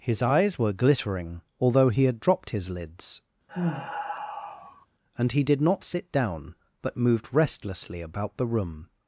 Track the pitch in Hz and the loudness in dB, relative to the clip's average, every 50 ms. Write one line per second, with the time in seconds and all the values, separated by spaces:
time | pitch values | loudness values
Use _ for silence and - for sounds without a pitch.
0 | - - 113 - 127 120 135 160 196 208 - - 117 104 98 92 123 135 143 - | 0 0 0 2 2 4 4 4 2 2 0 0 0 0 2 4 4 4 4 4
1 | - 107 95 90 85 82 85 85 _ _ _ _ 127 123 117 135 131 127 104 131 | 0 -4 -4 -4 -4 -6 -10 -12 _ _ _ _ 2 4 6 6 6 6 6 4
2 | 131 127 123 113 - 185 185 - - - - 104 87 95 92 87 85 78 82 - | 2 2 2 2 2 2 2 2 0 -4 -4 -4 -2 -4 -6 -6 -6 -10 -8 -8
3 | - - - - _ _ _ _ _ _ - 180 175 165 143 135 - - - - | -6 -6 -6 -8 _ _ _ _ _ _ -6 -2 -2 -2 -2 -4 -8 -8 -8 -8
4 | - - - - - - - - - - - - - - - _ _ _ _ _ | -8 -8 -8 -10 -10 -12 -12 -12 -12 -14 -16 -18 -20 -20 -20 _ _ _ _ _
5 | _ _ _ - 123 120 117 143 139 135 147 135 147 165 190 190 - - - 175 | _ _ _ -2 -2 0 0 0 2 2 2 2 4 2 2 0 -4 -6 -6 -6
6 | - _ - 139 127 101 85 78 71 82 82 _ _ _ _ _ - - _ 120 | -8 _ 0 0 0 0 -2 -6 -10 -14 -16 _ _ _ _ _ -8 -6 _ 0
7 | 120 120 117 110 - - 120 147 160 139 - - - 101 90 - - - 92 87 | 2 2 2 2 0 0 2 2 2 2 0 -6 -6 -8 -8 -8 -8 -8 -8 -10
8 | 85 80 82 101 104 101 _ - 127 117 117 110 95 85 78 78 82 _ _ _ | -10 -8 -6 -6 -6 -6 _ -4 -2 0 2 0 0 -2 -6 -10 -14 _ _ _
9 | _ | _